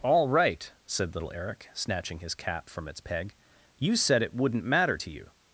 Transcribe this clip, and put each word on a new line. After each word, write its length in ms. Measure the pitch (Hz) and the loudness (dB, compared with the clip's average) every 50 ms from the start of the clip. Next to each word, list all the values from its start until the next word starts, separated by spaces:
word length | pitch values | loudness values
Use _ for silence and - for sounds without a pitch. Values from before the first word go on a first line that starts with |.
| - | 4
"All 240 | 127 151 170 156 | 6 6 6 6
right," 440 | 127 131 160 175 131 82 - - - - _ _ | 6 4 4 4 4 2 -2 -10 -18 -18 _ _
said 280 | - - - 98 85 82 | -6 -2 0 0 0 0
little 180 | 82 82 - - | -4 -6 -4 -6
Eric, 360 | 87 90 104 117 _ - - - | -6 -6 -6 -8 _ -14 -14 -8
snatching 460 | - - - 98 90 87 - 85 82 | -6 -4 -2 -2 -2 -2 -6 -8 -8
his 140 | 87 82 - | -6 -8 -8
cap 360 | - - 92 85 82 - - | -4 -4 -4 -4 -4 -6 -8
from 180 | - - 78 | -10 -8 -8
its 120 | 71 71 - | -8 -10 -12
peg. 340 | - - 87 82 90 104 - _ _ _ - _ _ _ _ | -8 -4 -4 -4 -4 -6 -12 _ _ _ -20 _ _ _ _
"You 180 | _ 135 185 233 | _ 0 0 2
said 280 | 220 - - 139 117 113 | 2 4 4 4 4 4
it 100 | - - | 0 0
wouldn't 300 | 120 131 135 113 117 82 | 0 0 2 2 0 0
matter 340 | 117 139 170 185 151 98 | 0 2 2 2 2 0
to 160 | 76 - 85 | -2 -4 -10
you. 200 | 76 - 50 - _ _ _ _ | -12 -14 -16 -18 _ _ _ _